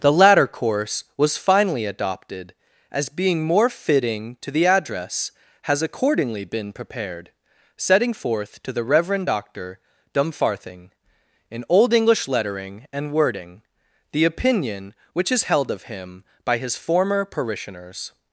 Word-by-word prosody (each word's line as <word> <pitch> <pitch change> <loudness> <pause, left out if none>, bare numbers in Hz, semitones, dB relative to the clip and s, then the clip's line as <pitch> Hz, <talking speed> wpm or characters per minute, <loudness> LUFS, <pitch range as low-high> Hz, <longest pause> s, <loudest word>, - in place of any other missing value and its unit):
The 145 - +6
latter 195 +6 +8
course 105 -3 -3
was 150 +1 +2
finally 190 - +3
adopted 95 -2 -6 0.4
as 140 -1 -3
being 175 0 0
more 195 +10 +4
fitting 120 - -1
to 140 - -8
the 160 +4 +2
address 180 - +1 0.3
has 145 +2 0
accordingly 150 - -1
been 100 +2 -6
prepared, 100 -7 -9 0.5
setting 230 +6 +3
forth 110 - -5
to - - -6
the 120 -2 -3
Reverend 175 +8 +2
Doctor 105 - -5 0.3
Dumfarthing, 100 - -2 0.6
in 115 +2 -9
old 225 +7 +6
English 225 -7 +4
lettering 100 -3 -4
and 145 +1 -6
wording, 105 - -1 0.5
the 155 +2 +3
opinion 155 - 0 0.2
which 180 +3 -1
is 255 -3 +3
held 140 -3 +1
of - - -5
him 95 -5 -12 0.2
by 120 -1 +1
his 125 0 -3
former 195 +4 +1
parishioners." 95 - -7
130 Hz, 135 wpm, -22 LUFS, -, 0.6 s, latter